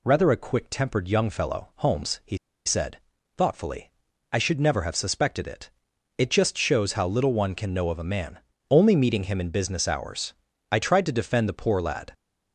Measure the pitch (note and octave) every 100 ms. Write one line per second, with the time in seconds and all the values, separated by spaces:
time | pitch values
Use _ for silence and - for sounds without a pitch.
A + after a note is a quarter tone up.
0 | B2 D3 F3+ A2+ - B2 - - C3+ G#2+
1 | F2+ G#2+ A2 - D#2+ F#2+ - _ D3 D#2+
2 | D2 - - F#2+ _ _ - G2+ D2 -
3 | _ _ _ - F3+ - D#2 C2+ - _
4 | _ _ _ A#2 - D3 D3+ A2+ E2 -
5 | G2+ - C#3+ - E2 - - _ _ _
6 | _ - B2+ - F#3 - - C3 G2+ -
7 | F2+ A2 C3+ A2+ G2 F2+ G2+ F#2 E2+ E2
8 | E2+ G2+ E2 - _ _ _ D3 G#3+ F3+
9 | B2 A2 F#2 F#2+ F2 G2 F#2 F2+ - D2
10 | G#1 G1+ - _ _ _ _ A2 - F#3
11 | E3 A#2 - A#2+ G#2+ - A#2 F#2+ E2 C#2
12 | - - _ _ _